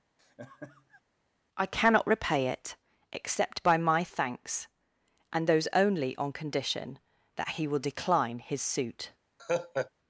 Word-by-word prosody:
I 190 - +2
cannot 220 +2 +5
repay 155 -11 +2
it, 130 - -6 0.3
except - - -2
by 170 -2 +6
my 165 0 +3
thanks; 130 -7 -4 0.7
and 165 0 0
those 160 -2 +4
only 185 -9 +3
on 140 0 -3
condition 140 -1 -4 0.4
that - - -4
he 155 - -2
will 145 0 0
decline 135 -3 0
his 140 +2 -6
suit. 125 -5 -3
155 Hz, 115 wpm, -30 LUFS, 135-175 Hz, 0.7 s, by